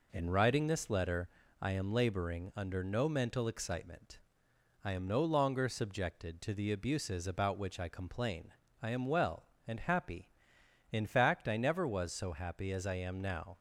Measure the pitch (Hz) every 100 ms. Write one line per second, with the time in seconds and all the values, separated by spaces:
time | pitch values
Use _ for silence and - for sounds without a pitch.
0 | _ 95 85 92 113 143 151 160 - 101
1 | 90 87 87 - - _ 98 95 95 113
2 | 120 98 85 85 92 - 95 92 95 104
3 | 151 151 117 127 113 - - 87 - 85
4 | - - _ _ _ _ _ _ 104 92
5 | 92 113 165 151 139 131 127 - 110 95
6 | 87 - 85 82 - 101 104 104 117 147
7 | - 90 92 90 101 95 95 - 87 -
8 | 90 - 120 82 - - _ _ 113 127
9 | 127 165 117 80 - _ - 113 - 180
10 | - 87 - _ _ - - _ _ 110
11 | 104 127 131 175 - 110 127 170 156 98
12 | 85 - 95 78 90 - 95 95 95 90
13 | 90 95 95 87 90 82